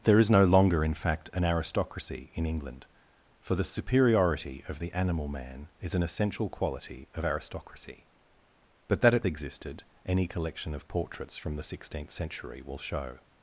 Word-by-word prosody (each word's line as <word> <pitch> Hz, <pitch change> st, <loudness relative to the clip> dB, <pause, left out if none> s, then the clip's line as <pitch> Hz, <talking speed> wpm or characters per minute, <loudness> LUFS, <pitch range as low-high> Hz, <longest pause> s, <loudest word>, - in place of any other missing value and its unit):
There 105 Hz, -1 st, +8 dB
is 115 Hz, 0 st, +7 dB
no 100 Hz, -3 st, +9 dB
longer 95 Hz, -3 st, +6 dB
in 80 Hz, 0 st, 0 dB
fact 80 Hz, -1 st, -2 dB
an 90 Hz, -, 0 dB
aristocracy 80 Hz, -5 st, -1 dB
in 80 Hz, 0 st, -2 dB
England, 70 Hz, -5 st, -7 dB, 0.5 s
for -, -, -3 dB
the -, -, +1 dB
superiority 90 Hz, -, +3 dB
of -, -, -8 dB
the 85 Hz, 0 st, -6 dB
animal 85 Hz, -4 st, -1 dB
man 70 Hz, +1 st, -10 dB
is 90 Hz, -, -3 dB
an 90 Hz, -, +2 dB
essential 90 Hz, +4 st, +1 dB
quality 65 Hz, +1 st, -6 dB
of -, -, -6 dB
aristocracy. -, -, -5 dB, 0.8 s
But -, -, +1 dB
that 120 Hz, -1 st, +8 dB
it 120 Hz, -4 st, +2 dB
existed, 75 Hz, -6 st, -4 dB, 0.2 s
any 90 Hz, -1 st, +1 dB
collection 80 Hz, -3 st, -5 dB
of 70 Hz, -, -11 dB
portraits -, -, -5 dB
from 75 Hz, -, -6 dB
the 75 Hz, -, -8 dB
sixteenth 75 Hz, 0 st, -4 dB
century -, -, -5 dB
will -, -, -10 dB
show. 65 Hz, -2 st, -6 dB
80 Hz, 165 wpm, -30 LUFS, 75-95 Hz, 0.8 s, no